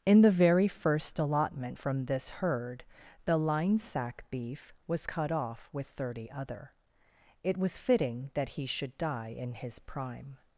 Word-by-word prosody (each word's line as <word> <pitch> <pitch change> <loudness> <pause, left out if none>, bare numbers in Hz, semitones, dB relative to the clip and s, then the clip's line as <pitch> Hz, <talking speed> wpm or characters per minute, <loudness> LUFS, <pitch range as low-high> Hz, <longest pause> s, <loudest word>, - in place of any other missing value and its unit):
In 205 +3 +11
the 220 -1 +11
very 180 +1 +7
first 155 -5 0
allotment 150 -4 0
from 135 -1 -2
this 130 0 -1
herd 125 -8 -3 0.4
the 165 -1 +4
line 155 +7 +3
sack 125 - -4
beef 130 +2 -8
was 170 -1 -1
cut 155 -1 -2
off 120 -8 -3
with 140 -2 -6
thirty 120 -4 -7
other. 135 -1 -9 0.7
It 190 +2 0
was 190 -1 0
fitting 135 - +1
that 140 -2 -1
he 145 - -6
should 130 +1 -3
die 120 -9 -3
in 125 -1 -6
his 120 -3 -7
prime. 135 +2 -10
140 Hz, 160 wpm, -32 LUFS, 125-165 Hz, 0.7 s, In